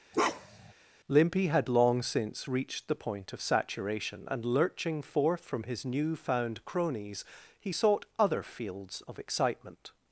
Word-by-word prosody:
Limpy 165 +6 +5
had 150 - +3
long 120 0 +5
since 115 +1 -2
reached 130 0 -3
the - - +1
point 100 -2 -7
of - - -8
saturation 105 +1 -1
and, 120 -3 -3
lurching 155 +4 +1
forth 160 +5 +1
from 110 - -5
his 125 +1 -6
new 150 +5 0
found 120 -6 -2
cronies, 110 - -3 0.3
he 190 - -5
sought 205 +4 +3
other 215 -2 +4
fields 100 -4 -8
of - - -13
excitement. - - -2
130 Hz, 135 wpm, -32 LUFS, 110-160 Hz, 0.3 s, Limpy